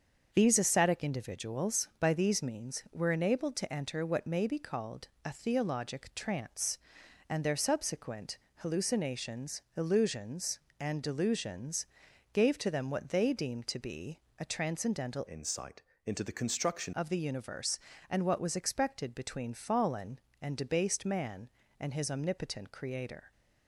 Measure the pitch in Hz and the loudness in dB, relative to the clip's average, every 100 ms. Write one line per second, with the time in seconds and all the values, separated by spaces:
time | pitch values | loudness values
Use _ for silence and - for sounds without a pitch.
0 | _ _ _ - 226 226 180 185 175 170 | _ _ _ 6 8 6 6 6 6 4
1 | 147 131 110 92 113 117 196 - - _ | 0 -2 -4 -8 -6 -2 0 0 -4 _
2 | 160 160 196 202 135 110 120 - - 165 | 2 4 4 2 -2 -6 -8 -10 -10 -2
3 | 170 165 180 254 302 - - 147 135 156 | 2 2 2 2 0 -4 -4 -4 -4 -4
4 | 165 165 - 170 220 294 - 127 110 127 | 0 0 0 0 0 -2 -4 -6 -6 -10
5 | - _ - - 233 254 208 127 120 135 | -14 _ -10 -4 0 2 2 0 -4 -8
6 | - - - 175 110 - - - - - | -10 -8 -4 -4 -4 -4 -4 -4 -10 -20
7 | - - - 156 151 147 - 302 - 156 | -20 -20 -4 0 2 2 4 2 2 -4
8 | - 107 92 - _ _ 170 170 190 233 | -6 -8 -8 -12 _ _ -2 0 2 2
9 | 143 127 - 117 143 - _ - 165 208 | 0 -4 -6 -6 -6 -8 _ -4 4 6
10 | 208 120 104 160 - - _ _ 143 151 | 6 2 -6 -6 -4 -6 _ _ -2 -2
11 | 147 139 202 226 110 90 135 - - _ | -2 2 2 2 -2 -6 -4 -6 -6 _
12 | - - _ - 240 285 196 151 131 139 | -20 -20 _ 4 4 4 0 0 -2 -4
13 | - 180 240 262 139 120 - 123 123 78 | 0 2 4 2 -2 -2 -4 -6 -6 -8
14 | 104 160 _ _ 160 - 160 165 233 190 | -8 -12 _ _ -8 -2 -2 0 0 0
15 | 127 135 - 80 76 - 65 - _ _ | -2 -4 -6 -6 -4 -4 -8 -14 _ _
16 | - 104 101 - 120 - 170 - - 90 | -4 -2 -4 -2 -2 2 0 0 -6 -4
17 | 160 180 151 131 - - - - - - | -2 -2 0 -4 -6 -6 -4 -4 -8 -20
18 | - 185 180 - 170 175 - - 269 - | -4 0 2 2 0 0 -2 0 0 0
19 | 131 120 123 139 120 120 - 233 208 117 | -6 -4 -6 -4 -6 -6 0 2 2 0
20 | 98 131 _ _ 147 135 135 165 196 - | -6 -10 _ _ -4 -2 2 2 2 2
21 | 196 196 127 95 117 _ _ _ 143 143 | 0 0 -2 -6 -12 _ _ _ -4 -2
22 | 139 139 160 185 151 - 98 - 131 127 | 0 0 0 0 -4 -6 -10 -8 -6 -4
23 | 123 - - _ _ _ | -6 -10 -16 _ _ _